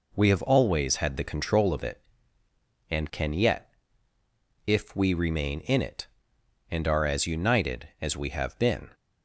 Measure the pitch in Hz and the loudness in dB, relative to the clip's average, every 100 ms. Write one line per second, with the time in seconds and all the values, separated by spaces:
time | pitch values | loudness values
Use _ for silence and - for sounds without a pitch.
0 | _ - 104 98 - 135 117 80 67 - | _ 2 4 4 4 4 4 2 0 -2
1 | 78 67 - 73 - 107 101 76 58 - | -2 -4 -6 -6 0 2 2 0 -6 -10
2 | _ _ _ _ _ _ _ _ _ 78 | _ _ _ _ _ _ _ _ _ -4
3 | 76 - 76 78 110 - - _ _ _ | -4 -4 -2 2 0 0 -8 _ _ _
4 | _ _ _ _ _ _ - 104 - 98 | _ _ _ _ _ _ -2 -2 -2 0
5 | 95 85 85 80 71 73 - 131 67 - | 2 2 0 0 -2 -6 -2 -2 -2 -8
6 | - _ _ _ _ _ _ 82 78 76 | -18 _ _ _ _ _ _ -4 0 0
7 | 76 71 - 80 98 120 71 62 73 _ | 0 0 -2 -2 0 0 0 -6 -12 _
8 | 78 71 71 73 67 - 120 78 - _ | -8 -4 -6 -4 -6 -2 -2 -2 -10 _
9 | _ _ | _ _